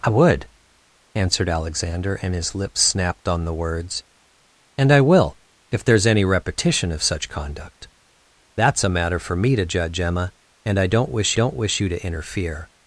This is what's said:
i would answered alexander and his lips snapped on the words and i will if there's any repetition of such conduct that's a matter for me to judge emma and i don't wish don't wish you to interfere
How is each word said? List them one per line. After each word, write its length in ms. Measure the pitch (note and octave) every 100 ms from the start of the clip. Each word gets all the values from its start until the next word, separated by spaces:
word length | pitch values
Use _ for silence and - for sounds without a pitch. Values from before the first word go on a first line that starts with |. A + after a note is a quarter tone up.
i 60 | -
would 380 | A2 E3+ D#2 - _ _ _ _ _ _
answered 340 | G#2+ F#2 - F2
alexander 640 | D#2+ D#2+ E2 E2+ E2+ F#2+
and 180 | G2 F#2+
his 220 | F2+ E2+
lips 260 | G2 G2 -
snapped 460 | - G2+ F2+ - -
on 180 | E2+
the 80 | E2
words 500 | D#2+ E2 E2 F2 - _ _ _ _ _ _ _ -
and 140 | C3+
i 100 | C#3+
will 360 | C3+ F#3 D#2+ - _ _ _
if 140 | -
there's 240 | - A2 A2
any 180 | G#2+
repetition 680 | F#2+ F#2 - - F3 - F2+
of 120 | D#2
such 260 | - D#2+ -
conduct 580 | - D2 C#2+ - _ - _ _ _ _ _ _
that's 280 | - A#2 -
a 60 | G2
matter 300 | F2 E2+ F2
for 160 | -
me 200 | F2+ A#2+
to 100 | B2
judge 340 | F2 F2+ E2+ F2
emma 340 | F2 F2 F#2 _ _ _
and 140 | A2 G2
i 80 | F#2+
don't 240 | A2 B2+
wish 240 | A#2+ G2
don't 240 | - A#2+ -
wish 240 | G#2+ -
you 100 | G2
to 160 | E2+
interfere 680 | F#2 E2 - - E2+ D#2+ E2 _